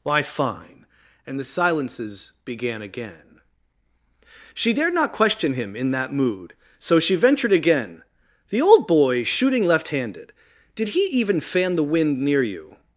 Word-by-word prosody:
"Why, 150 0 +1
fine." 140 -5 -7 0.4
And 135 - -9
the - - -6
silences 130 - -2
began 120 -3 -7
again. 105 +2 -14 1.1
She 230 0 +2
dared 330 +7 -1
not 315 -4 0
question 215 -9 +1
him 110 -5 -8
in 130 +2 -3
that 130 +1 -4
mood, 115 -11 -4 0.3
so 165 -1 +3
she 185 +4 +5
ventured 250 +1 +3
again: 145 - +1 0.5
"The 220 +7 -1
old 420 +5 +6
boy 135 -7 +2
shooting 255 - +3
left 160 -2 +1
handed 420 - -7 0.4
did 220 -2 -3
he 385 - 0
even 210 -9 0
fan 180 +2 -1
the 155 - 0
wind 150 -3 -1
near 140 0 +1
you?" 95 -8 -10
150 Hz, 155 wpm, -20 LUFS, 125-210 Hz, 1.1 s, old